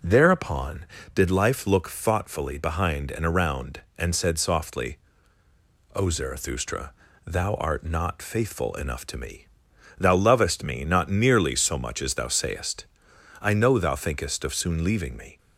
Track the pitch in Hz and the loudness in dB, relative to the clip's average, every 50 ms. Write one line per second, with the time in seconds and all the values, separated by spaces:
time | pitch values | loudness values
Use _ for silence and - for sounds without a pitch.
0 | - 87 110 123 156 180 185 175 - - 76 65 65 69 76 - - - - - | 2 6 6 8 8 8 6 2 0 -6 -4 -4 -4 -6 -8 -10 -14 -16 -18 -20
1 | - - - - 98 85 92 95 101 117 131 - - 104 95 95 - - - - | -20 -4 2 2 4 4 4 4 4 4 2 0 2 2 2 2 2 -2 -12 -2
2 | - 117 110 - - - - 80 71 69 69 69 - 80 78 85 98 87 76 71 | 0 2 2 2 -2 -6 -6 -6 -6 -6 -6 -4 -4 -4 -2 0 0 0 0 -2
3 | 69 67 - - 80 82 82 92 87 78 69 65 62 65 - - - _ _ - | -4 -6 -4 -2 -2 0 2 2 2 0 -2 -4 -6 -10 -14 -16 -18 _ _ -4
4 | 85 87 85 - - 87 80 80 - - 85 80 76 - - - 60 64 - _ | -2 -2 0 0 0 0 0 0 0 0 0 0 -2 -4 -8 -8 -8 -8 -8 _
5 | _ _ _ _ _ _ _ _ _ _ _ _ _ _ _ _ _ _ - - | _ _ _ _ _ _ _ _ _ _ _ _ _ _ _ _ _ _ -4 0
6 | 101 90 80 - 67 65 65 65 - - 69 - - - - - - - - _ | 0 0 0 -2 -4 -6 -6 -8 -8 -6 -6 -6 -6 -6 -6 -8 -8 -12 -16 _
7 | - _ _ _ _ - 82 90 90 101 - - - 80 76 - - 80 82 82 | -20 _ _ _ _ -4 -2 0 0 0 -2 -2 -2 -2 -2 -2 -2 -4 -2 -2
8 | 87 - - - - - - 113 113 98 - - 62 50 50 50 67 65 62 60 | -2 -4 -6 -8 -14 -6 -2 -2 -2 -2 -4 -4 -4 -4 -4 -6 -6 -6 -6 -6
9 | - - - 62 60 53 - - - _ _ _ _ _ _ _ - - - - | -8 -10 -10 -10 -10 -10 -12 -18 -20 _ _ _ _ _ _ _ -20 -20 -8 0
10 | 92 92 92 92 98 113 127 117 107 87 - - - 73 64 60 69 78 87 90 | 4 4 4 6 6 6 6 6 4 2 0 -4 -6 -8 -6 -6 -2 2 2 2
11 | 90 - 98 104 117 131 127 110 85 71 60 - - - 82 67 62 58 58 - | 2 2 0 2 4 4 4 4 4 2 0 0 0 0 0 -2 -4 -6 -6 -6
12 | 67 64 - - 60 58 - - - 64 50 - - - - - - _ _ _ | -4 -4 -4 -4 -4 -2 -2 -2 -2 -2 -6 -6 -6 -8 -8 -8 -12 _ _ _
13 | _ _ - - - - - - - 104 104 104 113 127 135 110 85 76 67 - | _ _ -20 -20 -20 -20 -18 -4 0 2 2 4 6 6 6 4 4 2 0 0
14 | - - 76 - - 71 - - 73 71 - - - 87 82 80 82 95 110 104 | -2 -4 -4 -2 -4 -6 -6 -4 -4 -4 -4 -2 -2 0 0 0 0 0 0 0
15 | 87 64 58 - - - - _ _ _ _ | -4 -6 -8 -12 -14 -18 -20 _ _ _ _